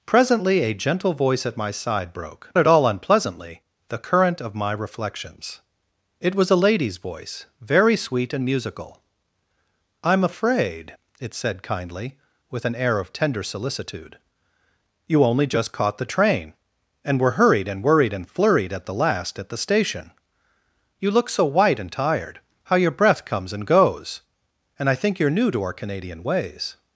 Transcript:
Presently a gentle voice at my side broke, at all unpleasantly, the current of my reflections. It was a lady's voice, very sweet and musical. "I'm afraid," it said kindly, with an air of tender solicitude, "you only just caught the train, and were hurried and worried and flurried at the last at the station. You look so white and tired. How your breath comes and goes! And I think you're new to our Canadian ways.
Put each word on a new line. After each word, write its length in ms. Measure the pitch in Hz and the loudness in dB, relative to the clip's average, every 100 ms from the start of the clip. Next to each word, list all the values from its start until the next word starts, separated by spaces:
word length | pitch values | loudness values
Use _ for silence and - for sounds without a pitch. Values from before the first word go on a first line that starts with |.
Presently 560 | - 233 254 233 185 190 | 4 2 4 2 2 2
a 120 | 113 | 0
gentle 400 | 107 135 180 190 | 0 -2 0 -2
voice 320 | 147 131 131 | 0 0 0
at 100 | 123 | -4
my 160 | 113 104 | -6 -8
side 400 | - - 104 87 | -6 -4 -4 -4
broke, 400 | 87 78 80 - 175 | -10 -12 -14 -2 2
at 100 | 151 | 6
all 180 | 165 127 | 6 4
unpleasantly, 760 | 98 - 208 - 85 85 82 _ _ _ | 0 2 2 2 -8 -16 -16 _ _ _
the 80 | 113 | -10
current 420 | - 180 185 170 | 0 2 4 0
of 140 | 117 | -8
my 180 | 104 104 | -4 -4
reflections. 880 | 104 104 - 107 - 85 87 - - _ _ _ _ _ _ | -2 -6 -6 -8 -8 -16 -14 -16 -18 _ _ _ _ _ _
It 160 | 175 190 | -2 0
was 140 | 185 | 2
a 60 | 180 | 4
lady's 420 | 196 220 120 87 | 4 2 -2 -4
voice, 480 | 92 80 92 - - _ | -10 -10 -14 -16 -18 _
very 360 | 110 156 220 220 | 2 4 4 0
sweet 360 | - 123 123 | -2 -4 -2
and 140 | 139 127 | -4 -2
musical. 560 | 135 117 - 110 - _ _ _ _ _ _ _ _ _ _ | -2 -4 -10 -14 -16 _ _ _ _ _ _ _ _ _ _
"I'm 220 | 165 190 | 0 2
afraid," 720 | 185 - 226 254 107 82 80 - _ _ | 2 0 0 0 -2 -6 -16 -20 _ _
it 140 | 117 | -12
said 300 | - 120 95 | -4 -4 -4
kindly, 520 | - 98 90 87 123 135 _ _ _ | -6 -6 -6 -8 -10 _ _ _ _
with 140 | 123 | -6
an 120 | 120 117 | -4 -2
air 240 | 127 107 | 0 0
of 120 | 92 | -2
tender 300 | - 156 113 | -4 -2 -2
solicitude, 760 | 92 98 127 - - 90 73 - _ _ _ _ _ _ _ _ - | -6 -6 -6 -8 -10 -12 -16 -20 _ _ _ _ _ _ _ _ 0
"you 160 | 156 | 4
only 240 | 123 123 143 | 6 4 2
just 240 | 117 110 | 0 -2
caught 260 | - 104 - | -2 -2 -2
the 160 | 120 | -6
train, 400 | - 214 127 78 _ _ _ _ _ | 0 2 0 -6 _ _ _ _ _
and 160 | - 135 | -2 2
were 180 | 127 165 | 2 4
hurried 300 | 233 120 95 | 4 4 0
and 160 | 98 | -2
worried 300 | 120 156 120 | 2 4 4
and 160 | 98 90 | -2 -8
flurried 420 | - 214 160 92 | 0 2 2 0
at 140 | 95 - | -6 -6
the 80 | |
last 460 | 98 156 95 87 - | -2 0 -2 -6 -10
at 100 | 95 | -10
the 80 | 120 | -10
station. 540 | - 208 208 90 82 _ _ _ _ _ _ _ _ _ | 0 0 0 -6 -14 _ _ _ _ _ _ _ _ _
You 100 | 196 | 0
look 180 | 214 240 | 0 0
so 160 | - | 0
white 360 | 156 151 202 113 | 2 4 2 0
and 120 | 90 | -4
tired. 480 | - 143 139 82 - _ _ - | -4 -2 -2 -4 -16 _ _ 0
How 100 | 185 | 2
your 160 | 175 | 2
breath 320 | 143 208 - | 4 4 4
comes 280 | - 104 92 | -2 -6 -6
and 140 | 104 101 | -8 2
goes! 560 | 175 151 78 78 - _ _ _ _ _ _ | 4 4 0 -12 -16 _ _ _ _ _ _
And 100 | 139 | -2
I 60 | |
think 240 | 127 208 190 | 0 -2 0
you're 200 | 147 170 | 0 2
new 120 | 247 | 0
to 120 | 120 | -2
our 100 | 95 | -4
Canadian 480 | - 104 98 92 82 | -6 -8 -8 -10 -8
ways. 540 | 101 180 95 - - - _ | -4 -4 -4 -10 -12 -12 _